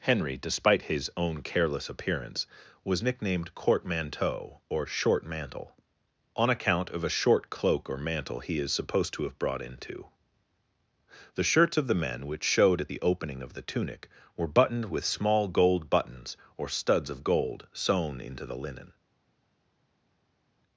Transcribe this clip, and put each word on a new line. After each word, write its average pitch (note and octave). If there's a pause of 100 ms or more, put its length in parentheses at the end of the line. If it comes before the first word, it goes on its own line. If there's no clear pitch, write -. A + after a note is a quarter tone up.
Henry, F2
despite F#2
his D2
own E2
careless D2+
appearance, C2+ (360)
was F#2+
nicknamed F#2+
Court -
Manteau, D#2 (100)
or D#2
Short -
Mantle, D#2 (600)
on A#2
account F#2
of E2+
a E2+
short -
cloak E2
or C#2
mantle D2
he D#2+
is C#2+
supposed F2
to D#2
have C#2
brought C2+
into. - (1300)
The F2+
shirts E3
of C#3+
the A#2
men, C2+
which D2+
showed F#2
at D2
the -
opening D2+
of B1
the C2+
tunic, - (280)
were E2+
buttoned A2+
with D2+
small G#2+
gold F2+
buttons B1+ (200)
or C#2+
studs E2
of C2+
gold C#2
sewn D#2+
into C2
the B1
linen. C#2 (1800)